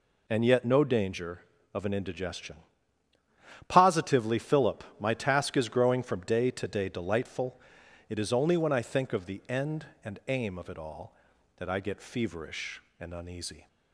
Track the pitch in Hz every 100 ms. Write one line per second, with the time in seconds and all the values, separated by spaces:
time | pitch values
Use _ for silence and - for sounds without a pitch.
0 | _ _ _ 113 117 123 120 131 147 120
1 | 95 92 85 87 _ _ _ 104 101 101
2 | 95 87 90 - - 78 _ _ _ _
3 | _ _ _ _ - - - 180 190 165
4 | - 135 110 117 - 147 110 85 - -
5 | 104 113 - 139 - 143 113 127 123 127
6 | 120 101 87 113 127 - 101 101 95 92
7 | 90 110 123 - 127 - - - - -
8 | _ 107 104 123 156 175 156 135 113 135
9 | 131 110 90 95 - 127 147 156 151 -
10 | 110 98 - 131 110 90 85 82 78 80
11 | 90 _ _ _ _ _ 90 95 101 95
12 | - 123 110 85 73 - - - _ _
13 | 85 87 87 87 85 78 _ _ _